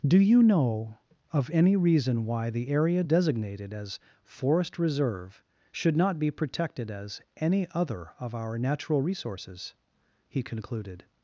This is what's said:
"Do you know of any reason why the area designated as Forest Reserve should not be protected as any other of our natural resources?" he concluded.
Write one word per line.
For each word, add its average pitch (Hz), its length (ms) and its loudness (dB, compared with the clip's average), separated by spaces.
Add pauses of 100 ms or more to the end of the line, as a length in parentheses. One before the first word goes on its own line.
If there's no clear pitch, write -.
"Do 151 140 6
you 214 220 8
know 120 560 4 (340)
of 147 200 0
any 175 240 4
reason 139 500 2
why 113 260 -2
the 120 180 -4
area 165 360 2
designated 110 720 -2
as 104 240 -10 (280)
Forest 160 520 -2
Reserve 135 640 -2 (300)
should 160 240 0
not 175 240 2
be 151 120 0
protected 139 600 -6
as 101 300 -10 (160)
any 180 360 0
other 120 360 -4 (100)
of 120 160 -8
our 113 240 -4
natural 139 420 -2
resources?" 110 720 -8 (540)
he 131 160 -6
concluded. 107 600 -8 (180)